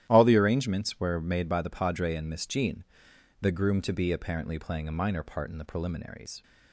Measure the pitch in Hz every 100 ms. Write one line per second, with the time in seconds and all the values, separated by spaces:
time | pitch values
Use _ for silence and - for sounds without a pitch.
0 | - 113 113 110 104 127 131 95 104 -
1 | 90 85 82 87 82 87 82 - 92 87
2 | 87 80 80 78 - 135 117 87 - _
3 | - - _ _ 98 87 98 98 92 90
4 | 87 82 - 82 - 80 - 80 78 80
5 | 101 87 76 - 73 82 76 87 87 82
6 | - - - - _ _ _